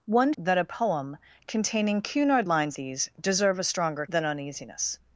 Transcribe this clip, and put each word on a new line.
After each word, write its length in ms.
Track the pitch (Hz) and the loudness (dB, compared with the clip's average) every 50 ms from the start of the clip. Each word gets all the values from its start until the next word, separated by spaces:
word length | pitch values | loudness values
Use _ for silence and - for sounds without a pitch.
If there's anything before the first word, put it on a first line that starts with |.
| _ | _
One 260 | - 208 240 254 285 311 - | 4 4 6 6 4 2 0
that 180 | 165 180 185 | 2 2 4
a 80 | 180 175 | 2 2
poem 540 | - - - 233 214 170 147 135 139 143 - _ - - _ _ | 0 -2 -2 0 0 0 0 -2 -6 -10 -14 _ -20 -20 _ _
containing 540 | - - 220 208 - - 220 208 208 208 208 | -4 -2 -2 -2 0 0 0 0 2 0 0
Cunard 480 | 208 - - 294 285 285 277 254 214 | -2 -2 0 2 4 4 4 2 2
lines 320 | 175 165 156 151 151 | 2 2 2 2 0
these 360 | 139 - 135 131 131 135 - - _ - | -4 -6 -8 -8 -4 -6 -6 -6 _ -4
deserve 400 | - 190 190 185 202 196 185 185 | -2 0 0 2 2 2 2 0
a 20 | |
stronger 420 | 180 - - 190 170 160 147 143 147 - | -2 -4 -2 -2 -2 -2 -2 -4 -6 -2
than' 160 | 180 165 156 | -2 0 0
Uneasiness.' 720 | 151 147 147 139 143 139 - 131 110 - - - - - - _ _ _ | 0 -4 -4 -6 -10 -10 -12 -14 -14 -8 -6 -6 -6 -6 -10 _ _ _